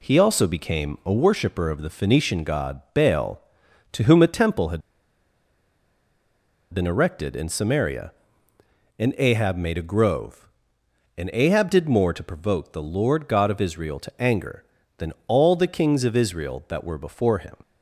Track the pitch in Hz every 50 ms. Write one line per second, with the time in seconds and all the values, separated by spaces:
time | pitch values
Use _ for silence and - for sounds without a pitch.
0 | - - 131 165 196 220 214 - 110 85 85 82 - - 82 78 73 73 71 -
1 | _ 92 101 113 151 202 220 - - 95 - - 85 80 78 73 76 78 - -
2 | 98 98 123 151 - - 107 85 78 80 76 73 69 67 67 67 _ _ _ 143
3 | 156 127 82 73 57 50 - - _ _ _ _ _ _ _ _ _ _ - -
4 | 113 120 160 170 160 170 - - 233 220 - - 87 82 82 80 - _ _ _
5 | _ _ _ _ _ _ _ _ _ _ _ _ _ _ _ _ _ _ _ _
6 | _ _ _ _ _ _ _ _ _ _ _ _ _ _ - 95 87 87 85 110
7 | 170 180 - - 76 71 65 67 80 82 - - 107 104 135 151 110 73 65 58
8 | - - _ _ _ _ _ _ _ _ _ _ _ _ _ _ _ _ _ -
9 | 110 127 - - 139 127 113 110 110 95 92 90 87 82 82 90 82 82 95 107
10 | 113 101 80 64 52 52 - _ _ _ _ _ _ _ _ _ _ _ _ _
11 | _ _ _ - 87 95 - 117 135 165 202 214 208 170 190 185 165 156 123 104
12 | 95 87 82 - 85 - 85 76 82 107 98 80 71 _ - 82 76 78 82 95
13 | 107 127 147 160 147 - 113 101 101 104 101 98 104 87 80 85 82 78 71 69
14 | - - _ - 120 123 117 92 - - - - _ _ _ _ _ _ _ _
15 | 87 82 - _ _ - 113 135 151 170 180 170 180 180 - - 165 151 147 139
16 | 123 120 107 123 120 98 87 82 73 67 64 67 - _ 85 73 - 82 82 73
17 | 71 71 - - 123 117 110 95 - - - _ - _ _ _